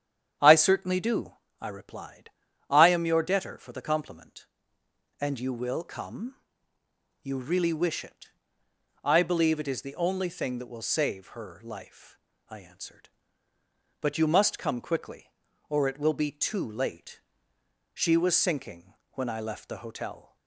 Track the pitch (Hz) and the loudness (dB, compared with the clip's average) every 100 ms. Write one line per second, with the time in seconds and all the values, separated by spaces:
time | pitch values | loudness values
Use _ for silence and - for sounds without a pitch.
0 | _ _ _ _ 147 156 - 190 185 185 | _ _ _ _ 10 10 8 2 2 -2
1 | 196 214 104 - _ _ 110 98 - 107 | 0 -2 -4 -14 _ _ -10 -10 -10 -12
2 | 85 - - _ _ _ _ 143 175 175 | -12 -16 -20 _ _ _ _ 6 8 6
3 | 165 165 160 190 - - - 127 - 156 | 2 0 2 -2 -2 -14 -12 -10 -2 -2
4 | - - - - - _ _ _ _ _ | -4 -16 -18 -20 -20 _ _ _ _ _
5 | _ _ 147 127 127 120 123 139 170 - | _ _ -4 -2 -4 -4 -2 -4 -6 -8
6 | 95 120 240 - _ _ _ _ _ _ | -8 -6 -8 -10 _ _ _ _ _ _
7 | _ _ 135 135 127 180 170 156 170 - | _ _ -6 -6 0 0 2 2 0 -2
8 | - _ - _ _ _ _ _ _ _ | -10 _ -20 _ _ _ _ _ _ _
9 | 139 160 165 170 165 151 139 127 139 143 | 2 4 4 2 2 2 -2 -6 -8 -2
10 | 175 190 185 - 135 123 123 117 - - | -2 0 -4 -4 -4 -4 -8 -8 -4 0
11 | 143 98 95 117 104 92 113 107 - - | 0 -2 -12 -12 -12 -12 -10 -10 -12 -20
12 | - - _ _ _ 110 87 87 - - | -20 -20 _ _ _ -16 -16 -16 -18 -18
13 | - _ _ _ _ _ _ _ _ _ | -20 _ _ _ _ _ _ _ _ _
14 | 147 156 156 170 202 - 165 123 - 165 | -4 0 4 4 2 -2 -4 -4 -2 -4
15 | - 87 - _ _ _ _ 147 139 135 | -4 -16 -18 _ _ _ _ 0 0 0
16 | 151 139 147 - - 208 123 107 127 85 | -2 0 -4 -2 -4 -2 -4 -2 -4 -4
17 | - - _ _ _ _ _ _ _ - | -20 -20 _ _ _ _ _ _ _ -4
18 | - 165 180 - 190 147 - 85 92 _ | 2 4 4 2 0 -2 -6 -16 -20 _
19 | _ - 123 113 110 104 - 104 117 - | _ -6 -4 -2 -6 -8 -10 -10 -10 -8
20 | 110 87 - _ | -10 -10 -20 _